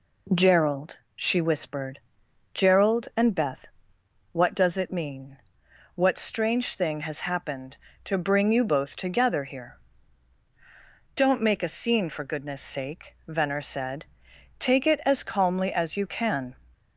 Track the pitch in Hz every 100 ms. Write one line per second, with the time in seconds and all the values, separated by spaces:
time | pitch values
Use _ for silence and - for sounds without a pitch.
0 | _ _ - 180 185 175 151 139 151 -
1 | _ - - 180 165 151 - 143 135 139
2 | _ _ _ _ _ - 190 185 208 233
3 | 226 - 233 175 143 139 - _ _ _
4 | _ _ _ - 175 - 180 190 185 180
5 | 151 135 135 139 _ _ _ - - -
6 | 185 - - - 220 240 - - 170 151
7 | 156 151 185 180 - 135 131 - - -
8 | - 190 175 196 208 226 220 143 139 -
9 | 185 190 247 160 135 135 120 - _ _
10 | _ _ _ _ _ _ - - - _
11 | _ - 269 262 220 208 175 - 233 233
12 | 170 - 135 147 143 139 - 143 131 160
13 | - _ - 160 147 143 - 139 131 143
14 | - _ - - - - - 262 - -
15 | - 277 - 202 180 185 190 180 165 -
16 | 196 - 233 143 127 127 - _ _